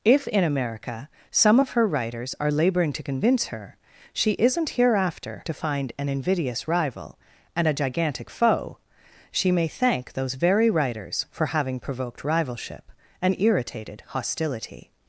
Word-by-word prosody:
If 275 +6 +5
in 200 -3 +2
America, 120 -4 -3 0.2
some 215 +3 +7
of 270 -1 +3
her 235 -2 +3
writers 120 - -3
are 150 0 +1
laboring 165 +1 +2
to - - -5
convince 225 - +1
her, - - -11 0.4
she 215 - +3
isn't 260 +9 +2
hereafter 210 -9 +1
to 160 - -4
find 140 -4 -3
an 140 0 -3
invidious 140 -2 -1
rival, 160 -5 -2 0.4
and 170 -2 +2
a 155 - +3
gigantic 145 +2 -2
foe, 235 -1 +1 0.5
she 185 -2 +2
may 170 -2 +2
thank 240 - 0
those 130 -1 -2
very 195 +11 +4
writers 125 - -1
for - - -2
having 130 -5 -1
provoked 130 -2 -6
rivalship, 145 -6 -3 0.3
and 185 0 +2
irritated 125 - 0
hostility. 130 -1 -4
155 Hz, 145 wpm, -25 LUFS, 130-190 Hz, 0.5 s, some